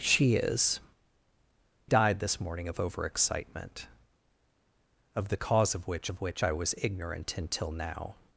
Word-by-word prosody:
"She 130 -6 +6
is. - - +3 1.1
Died 105 -2 +5
this 105 0 -1
morning 85 -2 -6
of 85 - -6
overexcitement, 85 0 -1 1.3
of 105 -2 -3
the 100 - -1
cause 110 0 +3
of 90 - -9
which 90 +2 -4
of 95 -1 -9
which 90 -3 -4
I - - +3
was - - 0
ignorant 90 -3 -5
until - - -3
now. 80 0 -8
95 Hz, 135 wpm, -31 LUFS, 85-105 Hz, 1.3 s, She